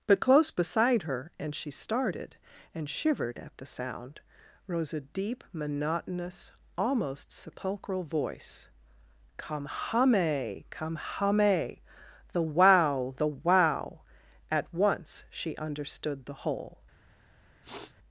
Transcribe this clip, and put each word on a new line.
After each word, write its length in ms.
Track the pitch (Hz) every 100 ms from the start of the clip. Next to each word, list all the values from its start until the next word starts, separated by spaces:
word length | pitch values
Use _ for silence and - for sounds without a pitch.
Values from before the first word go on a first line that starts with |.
| -
But 120 | 196
close 320 | - 277 311
beside 520 | - 175 220 240 240
her 280 | 156 127 143 -
and 160 | 156
she 180 | 147 151
started 680 | - - 233 247 - - - - - -
and 160 | - 147
shivered 480 | - 311 202 120 -
at 180 | 143 -
the 100 | 127
sound 540 | - 127 95 127 - _ - - _
rose 280 | - 170 160
a 80 | 156
deep, 420 | 135 - 202 247 -
monotonous, 960 | 160 151 143 151 165 - 180 175 - - _ -
almost 560 | - 220 269 147 139 -
sepulchral 720 | - - - 190 202 - 185
voice, 640 | 160 151 117 65 - - - _ - - - - - -
"Come 300 | - 151 143
hame, 960 | - - 226 262 214 165 143 117 87 -
come 240 | - 160
hame! 880 | 160 - - 202 208 208 180 131 - - - - - -
The 80 | 180
wow, 720 | 165 151 190 185 156 139 127 131
the 100 | 156
wow!" 760 | 139 160 185 165 139 - - - - - - -
At 240 | 156 -
once 500 | 170 202 160 156 - -
she 260 | - 165 -
understood 680 | 156 147 143 - 151 139
the 160 | 127 143
whole. 400 | 165 127 - - - - - - - - - - - - - - -